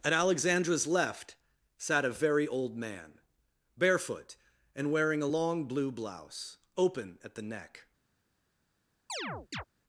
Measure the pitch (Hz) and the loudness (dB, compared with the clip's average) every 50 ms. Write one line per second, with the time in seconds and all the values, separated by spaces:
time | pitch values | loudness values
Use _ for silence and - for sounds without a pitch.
0 | - 147 160 160 175 190 180 143 - 180 175 180 175 165 175 143 - 147 170 180 | 2 2 2 4 4 4 4 4 4 2 4 4 4 2 2 0 2 2 2 2
1 | 156 117 101 - - - - _ _ _ _ _ _ _ _ _ - - 160 143 | 2 2 -2 -8 -14 -18 -20 _ _ _ _ _ _ _ _ _ -2 0 2 2
2 | 135 127 110 98 151 151 147 147 147 - 120 131 131 120 110 117 117 110 101 90 | 2 2 0 2 2 4 4 4 2 2 0 -2 -4 -4 -6 -6 -8 -8 -10 -12
3 | 80 78 73 - _ _ _ _ _ _ _ _ _ _ _ - 175 185 185 170 | -14 -18 -20 -20 _ _ _ _ _ _ _ _ _ _ _ 2 4 4 4 4
4 | - - 107 78 - - - _ _ _ _ _ _ _ _ 135 143 143 151 156 | 2 -4 -6 -8 -8 -16 -20 _ _ _ _ _ _ _ _ -4 -2 0 2 2
5 | 156 156 156 151 147 143 147 160 165 165 170 170 151 113 127 143 139 135 127 113 | 2 2 2 0 0 0 2 2 0 0 0 -2 -4 -2 0 0 0 0 -2 -4
6 | 110 104 92 82 78 73 - - - - - _ _ _ _ - 185 180 185 131 | -8 -8 -8 -12 -14 -14 -14 -12 -12 -14 -16 _ _ _ _ 2 2 2 2 -2
7 | 107 92 87 - - 113 _ - 107 107 113 104 82 - - - - _ _ _ | -8 -8 -12 -14 -18 -14 _ -10 -8 -8 -8 -10 -10 -16 -20 -20 -20 _ _ _
8 | _ _ _ _ _ _ _ _ _ _ _ _ _ _ _ _ _ _ _ _ | _ _ _ _ _ _ _ _ _ _ _ _ _ _ _ _ _ _ _ _
9 | _ _ 784 554 359 220 - - - _ - - - _ _ _ _ | _ _ -8 -8 -6 -6 -8 -8 -10 _ -10 -10 -10 _ _ _ _